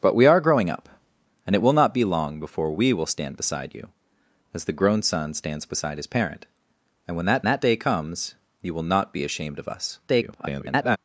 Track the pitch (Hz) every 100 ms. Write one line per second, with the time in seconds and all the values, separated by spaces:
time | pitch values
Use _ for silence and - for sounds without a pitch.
0 | 95 113 131 175 156 139 87 64 - _
1 | _ _ _ _ - 98 117 151 131 127
2 | 107 82 76 76 78 - 80 78 131 98
3 | 78 - 71 - - 73 67 57 57 _
4 | _ _ _ _ _ - - 78 98 107
5 | - 85 78 78 76 76 - - 76 76
6 | - 120 98 - - _ _ _ _ _
7 | - 85 90 131 104 139 127 113 143 95
8 | 78 87 - _ _ _ 90 80 82 95
9 | - - 71 - 78 71 - - - -
10 | - 127 - - - 69 - 135 247 214